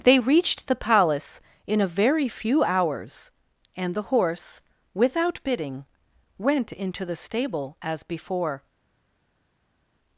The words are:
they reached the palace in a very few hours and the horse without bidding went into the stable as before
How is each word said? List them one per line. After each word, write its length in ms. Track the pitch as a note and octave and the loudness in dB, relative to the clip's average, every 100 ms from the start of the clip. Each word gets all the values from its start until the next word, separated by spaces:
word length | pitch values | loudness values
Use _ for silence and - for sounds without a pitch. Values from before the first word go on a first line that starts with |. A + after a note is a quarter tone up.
they 140 | B3 C4+ | 6 6
reached 520 | A3+ D#4 - - - | 6 4 4 -4 -4
the 100 | B3+ | -4
palace 640 | G#3+ A3 E3+ D3 - - _ _ - | 2 4 4 0 -4 -18 _ _ -2
in 140 | G#3+ | 0
a 120 | F#3+ | 0
very 360 | E3+ A3 D#4 C4 | 2 2 2 -2
few 340 | - G#3+ D4 | -4 0 2
hours 680 | C4 F#3 E3+ B2 G#2+ - - _ _ _ _ - | 2 2 0 -2 -8 -16 -18 _ _ _ _ -6
and 180 | F#3 | -4
the 200 | F3+ G3 | -4 0
horse 480 | B3+ F3 E3+ - - _ _ _ | 2 2 -2 -12 -16 _ _ _
without 500 | F#3 B3+ E4 F4 F4 | 0 0 2 -2 -2
bidding 420 | C#4 A#3 C#3+ C3 C#3 _ _ _ _ - | -6 -4 -4 -8 -14 _ _ _ _ -4
went 340 | A3 D4 A#3 | 0 0 -2
into 320 | - F#3+ F3+ | -6 -6 -6
the 140 | F3+ E3 | -6 -8
stable 580 | - A3+ C4 E3 C3+ - | -6 -4 -4 -4 -6 -8
as 200 | E3 D#3+ | -8 -8
before 600 | - E3 - F3+ E3 C3+ _ _ _ _ _ _ _ _ _ _ _ _ _ _ _ | -8 -10 -4 -2 -2 -4 _ _ _ _ _ _ _ _ _ _ _ _ _ _ _